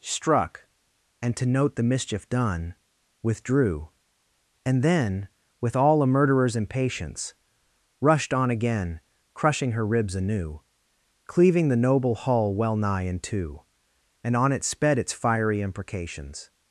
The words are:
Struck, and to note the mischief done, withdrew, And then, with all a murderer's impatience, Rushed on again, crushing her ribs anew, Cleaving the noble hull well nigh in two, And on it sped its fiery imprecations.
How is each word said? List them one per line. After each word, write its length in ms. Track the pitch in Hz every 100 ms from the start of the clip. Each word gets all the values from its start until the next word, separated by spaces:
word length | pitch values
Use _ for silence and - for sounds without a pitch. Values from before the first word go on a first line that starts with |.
Struck, 600 | - - 165 139 82 - _ _ _ _ _ _
and 160 | 120 117
to 80 |
note 300 | 123 131 143
the 80 | -
mischief 440 | 117 131 - 104 -
done, 460 | 123 117 85 85 - _ _ _ _
withdrew, 680 | 113 107 - 135 117 76 78 _ _ _ _ _ _ _
And 160 | 131 131
then, 460 | 147 175 110 95 98 _ _ _
with 140 | 117
all 260 | 127 143 156
a 60 | 131
murderer's 480 | 131 143 135 127
impatience, 800 | 110 101 131 127 - 80 - - _ _ _ _ _ _ _
Rushed 320 | 143 151 -
on 160 | 131 127
again, 500 | 117 117 113 87 80 _ _ _
crushing 380 | - 151 147 131
her 120 | 113
ribs 300 | 107 117 104
anew, 480 | 95 95 107 80 78 _ _ _ _ _ _ -
Cleaving 420 | - 185 175 156
the 60 |
noble 400 | 120 127 135 127
hull 400 | 110 - 120 104
well 200 | 98 113
nigh 280 | 107 104 95
in 160 | 92 90
two, 420 | - 104 82 71 _ _ _ _ _ _
And 120 | 117
on 160 | 120 131
it 120 | 131
sped 340 | - - 151 131
its 160 | -
fiery 480 | - 117 113 110 104
imprecations. 920 | 98 92 95 98 85 - 71 71 - _ _